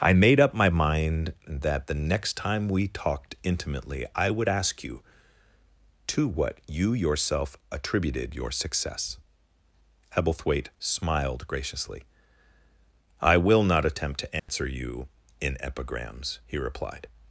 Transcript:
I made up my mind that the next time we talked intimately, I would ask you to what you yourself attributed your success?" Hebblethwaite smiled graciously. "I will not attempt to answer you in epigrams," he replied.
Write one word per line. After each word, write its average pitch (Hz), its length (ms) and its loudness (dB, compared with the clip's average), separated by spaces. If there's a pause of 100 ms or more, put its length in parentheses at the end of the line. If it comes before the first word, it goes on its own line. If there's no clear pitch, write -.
I 87 100 6
made 110 260 8
up 139 160 6
my 101 160 6
mind 80 640 2 (140)
that 73 380 -2
the 71 80 -6
next 76 400 0
time 104 340 -2
we 98 200 0
talked - 560 -4
intimately, 71 720 -4
I 98 160 0
would 110 180 0
ask 98 340 -2
you 62 200 -10 (1040)
to 151 200 0
what 76 300 -2 (100)
you 92 260 0
yourself 76 640 0 (160)
attributed 64 640 -2
your 62 160 -6
success?" - 680 -4 (960)
Hebblethwaite 78 540 0 (100)
smiled 71 680 -2
graciously. - 600 -8 (1160)
"I 82 160 6
will 104 240 6
not 85 240 4
attempt 73 360 -2
to - 140 -10
answer - 300 -6
you 62 420 -8 (320)
in 69 220 -2
epigrams," 62 840 -8
he 80 100 -6
replied. - 500 -8 (240)